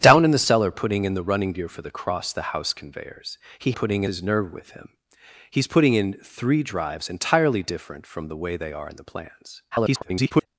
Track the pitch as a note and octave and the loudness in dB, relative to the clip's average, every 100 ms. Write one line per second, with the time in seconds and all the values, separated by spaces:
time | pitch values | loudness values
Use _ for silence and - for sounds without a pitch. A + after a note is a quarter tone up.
0 | D#3 D3 D#3+ C#3+ - A2+ G2+ - A2+ G2+ | 10 8 8 4 4 4 4 0 -2 0
1 | G2 F#2+ F2 G2+ G2 F2 E2+ - D#2 - | 0 -2 0 0 0 -4 -8 -10 -12 -8
2 | - F2+ - - D#2+ D#2 D2+ - D2 - | -4 -4 -4 -8 -6 -6 -6 -8 -12 -14
3 | C#2+ - - - - - C3 A#2+ A2 G2+ | -14 -16 -16 -18 -20 -4 -4 -2 0 0
4 | G2 F2 F#2 G#2+ F#2 F2+ - - - _ | 0 -2 0 0 -2 -12 -18 -20 -20 _
5 | _ _ - - - C3+ - E3 D3 A2 | _ _ -20 -20 -6 -4 2 4 6 4
6 | G2 G2+ - - A#2+ D3+ C#3 F#2+ D2+ D#2 | 2 -4 -14 -6 -2 -2 -2 -6 -6 -8
7 | - F#2 - E3 D#3 A2 F2 E2+ - D2 | -10 -8 0 2 4 0 -4 -8 -10 -18
8 | - - D#2 D#2 F2 F2 D#2+ D2 D2+ D2+ | -12 -10 -8 -6 -6 -6 -8 -10 -12 -16
9 | - - E2 - - - _ - A2 C3+ | -14 -14 -14 -20 -20 -20 _ -2 0 -2
10 | - F#2 C3 D#3 - | -2 -2 0 0 -2